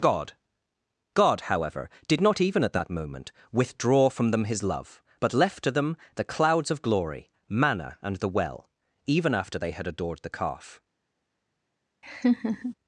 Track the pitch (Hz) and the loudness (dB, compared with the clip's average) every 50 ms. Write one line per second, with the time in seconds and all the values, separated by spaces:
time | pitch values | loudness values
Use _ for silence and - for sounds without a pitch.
0 | - 151 107 80 71 - - _ _ _ _ _ _ _ _ _ _ _ _ _ | 4 2 2 2 -4 -8 -12 _ _ _ _ _ _ _ _ _ _ _ _ _
1 | _ _ _ 196 208 160 117 175 - - - 85 80 76 - 69 65 - - - | _ _ _ 4 4 4 4 2 0 -2 0 0 0 -2 -4 -8 -10 -10 -14 -18
2 | _ - 156 151 190 214 202 - 180 190 - 208 135 95 - 92 82 - 90 82 | _ 0 2 4 4 2 4 2 0 2 2 0 0 2 0 -2 -2 -2 -4 -6
3 | 78 73 67 67 65 - _ _ - _ - 117 127 - - - - 120 131 139 | -6 -6 -10 -12 -14 -16 _ _ -20 _ 0 0 0 0 -2 -2 2 4 6 6
4 | 135 131 - - 120 113 110 113 107 104 117 98 101 95 82 67 67 - - - | 6 4 2 2 0 2 2 0 0 -2 -2 -2 -2 -2 -2 -4 -6 -12 -20 -20
5 | _ _ _ _ - 110 - 127 170 196 - - - 143 123 143 143 151 165 _ | _ _ _ _ -2 2 4 4 2 2 0 -4 -4 -2 0 0 -2 -2 -4 _
6 | - - _ - - - - - 156 156 165 165 151 - 160 139 - 117 107 98 | -14 -14 _ -8 -6 -6 0 2 2 4 4 2 0 -2 -6 -2 0 0 0 2
7 | 87 78 73 64 - _ _ _ _ _ 98 117 147 147 120 92 76 64 - _ | 0 -2 -8 -10 -14 _ _ _ _ _ 0 0 2 0 0 -2 -6 -10 -12 _
8 | - 101 98 95 107 98 90 101 87 73 62 - _ _ _ _ _ _ _ _ | -6 -6 -4 -2 -4 -2 0 -2 -2 -2 -6 -12 _ _ _ _ _ _ _ _
9 | _ - 143 175 165 156 120 98 92 - - 85 90 85 78 - 92 90 80 - | _ 0 0 0 0 0 0 -2 -2 -2 -2 -2 -2 -2 -4 -6 -8 -8 -6 -6
10 | 90 82 82 - - 82 - - - 78 67 - - - - - _ _ _ _ | -6 -6 -6 -8 -10 -12 -6 -4 -4 -4 -4 -8 -14 -20 -20 -20 _ _ _ _
11 | _ _ _ _ _ _ _ _ _ _ _ _ _ _ _ _ _ _ _ _ | _ _ _ _ _ _ _ _ _ _ _ _ _ _ _ _ _ _ _ _
12 | - - - - - 247 240 - - 220 226 - - 247 233 _ _ | -20 -18 -14 0 2 2 2 2 0 -6 -6 -4 -8 -10 -10 _ _